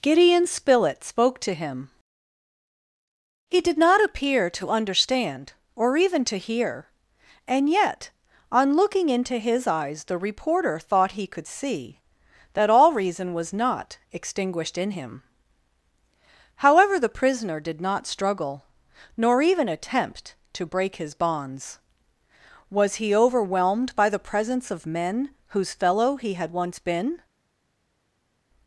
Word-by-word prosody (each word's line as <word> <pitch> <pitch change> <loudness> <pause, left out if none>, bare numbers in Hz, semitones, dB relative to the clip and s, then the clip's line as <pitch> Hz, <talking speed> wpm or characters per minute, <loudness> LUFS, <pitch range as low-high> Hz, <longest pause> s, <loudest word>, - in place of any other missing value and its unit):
Gideon 350 +4 +6
Spilett 265 -8 +2
spoke 250 +2 +1
to 200 - -2
him. 140 -6 -9 1.6
He 360 0 +4
did 345 -2 0
not 360 +6 +7
appear 275 - 0
to 185 +2 -7
understand 215 - 0 0.2
or 240 +3 +1
even 335 -5 +2
to 215 -4 -2
hear. 230 +5 -4 0.6
And 270 +3 +1
yet 405 +5 +1 0.4
on 275 +3 +4
looking 385 -2 +2
into 245 0 -1
his 240 +2 -1
eyes, 150 -1 -3
the 180 - -4
reporter 215 - -2
thought 190 +3 +2
he 200 -1 -7
could 165 -3 -13
see 280 - -8 0.5
that 210 +1 +2
all 300 +9 +8
reason 185 - -4
was 170 +1 -6
not 240 +5 -3
extinguished 180 -5 -6
in 185 +4 -3
him. 185 -5 -11 1.4
However, 370 +8 +7
the 230 - 0
prisoner 225 -12 -1
did 160 +1 -9
not 195 +1 -3
struggle, 160 -9 -4 0.5
nor 240 +3 +3
even 325 -5 +3
attempt 235 +10 -5 0.2
to 180 - -6
break 185 +3 -3
his 155 -4 -9
bonds. 140 -6 -5 0.9
Was 205 0 +1
he 215 -2 -1
overwhelmed 215 -1 +2
by 210 0 +4
the 205 -2 -3
presence 240 +3 -4
of 170 -5 -8
men 180 - -4 0.2
whose 195 -3 -3
fellow 220 +9 +1
he 215 -8 -6
had 170 -1 -7
once 180 0 -5
been? 235 - -4
210 Hz, 130 wpm, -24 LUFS, 180-265 Hz, 1.6 s, all